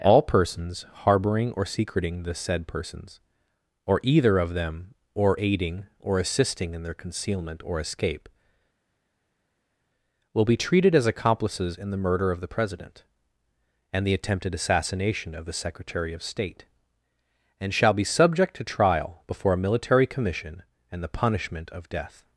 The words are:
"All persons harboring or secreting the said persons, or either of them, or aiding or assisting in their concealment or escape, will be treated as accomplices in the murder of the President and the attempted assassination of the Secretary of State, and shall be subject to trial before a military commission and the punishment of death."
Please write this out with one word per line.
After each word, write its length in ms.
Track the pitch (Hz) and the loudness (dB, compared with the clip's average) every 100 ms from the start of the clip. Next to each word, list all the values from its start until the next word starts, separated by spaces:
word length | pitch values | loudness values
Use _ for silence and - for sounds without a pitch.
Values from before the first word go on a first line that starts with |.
"All 220 | 95 120 | 8 6
persons 600 | - 104 87 - 85 90 - | 6 2 2 -4 -8 -10 -14
harboring 600 | - - 101 104 107 120 | -2 2 4 4 0 -2
or 120 | 95 | -4
secreting 580 | 98 - 110 95 85 87 | -4 -2 -2 -2 -2 -4
the 100 | 85 | -8
said 340 | 82 - 87 82 | -6 -4 -4 -4
persons, 520 | 78 - 80 90 - _ _ _ _ _ _ | -8 -8 -14 -16 -20 _ _ _ _ _ _
or 140 | - 95 | 0 2
either 360 | 127 156 120 95 | 4 4 6 4
of 140 | 87 | 2
them, 420 | 87 82 80 92 _ _ | -2 -4 -6 -12 _ _
or 220 | - 101 - | 0 2 2
aiding 500 | 101 98 87 90 95 _ | 0 0 -2 -6 -14 _
or 200 | - 92 | -2 -2
assisting 540 | 90 - 131 - 87 | 0 0 0 -2 -6
in 100 | 82 | -6
their 100 | 82 | -10
concealment 680 | 80 90 - - 95 82 80 | -10 -12 -8 -4 -4 -6 -10
or 160 | - 85 | -6 -6
escape, 500 | 78 - 95 - - _ _ _ _ _ _ _ _ _ _ _ _ _ _ _ _ _ _ _ _ | -6 -4 -4 -4 -12 _ _ _ _ _ _ _ _ _ _ _ _ _ _ _ _ _ _ _ _
will 120 | 113 110 | 0 2
be 100 | 117 | 2
treated 400 | - 180 190 165 | 4 4 6 4
as 100 | 117 | 2
accomplices 680 | - 117 113 107 - 90 | 0 0 2 0 -2 -6
in 160 | 85 101 | -4 -6
the 60 | 98 | -2
murder 340 | 92 90 95 | 0 2 0
of 100 | 87 | -2
the 80 | 90 | -6
President 540 | - 110 85 - - _ _ _ _ _ _ _ _ _ | -4 -4 -6 -14 -20 _ _ _ _ _ _ _ _ _
and 140 | 95 98 | -2 0
the 80 | |
attempted 400 | 95 - 95 95 | 0 0 -2 -2
assassination 800 | 85 - 87 - 95 101 104 82 | -4 2 2 2 -2 -2 -4 -8
of 120 | 80 80 | -10 -10
the 60 | |
Secretary 600 | - - - - 90 82 | -8 -8 -10 -8 -6 -6
of 100 | 82 | -8
State, 440 | - - 95 - _ _ _ _ _ _ _ _ _ _ | -10 -6 -8 -8 _ _ _ _ _ _ _ _ _ _
and 120 | 95 | -6
shall 220 | - 113 | 4 4
be 100 | 104 | 4
subject 500 | 101 - 170 165 190 | 0 4 4 4 -2
to 100 | - | -2
trial 580 | - - 98 82 76 - - | -10 2 4 4 -2 -12 -10
before 280 | - 98 | 0 2
a 80 | 90 | 2
military 440 | 95 120 - 127 131 | 2 0 4 4 4
commission 560 | - 104 - 80 82 _ _ _ | 0 -4 -4 -10 -16 _ _ _
and 100 | 90 | -10
the 60 | 85 | -8
punishment 640 | - 117 104 - 82 82 | 0 0 0 -4 -10 -10
of 180 | 90 - | -14 -8
death." 360 | 80 73 - _ | -8 -8 -16 _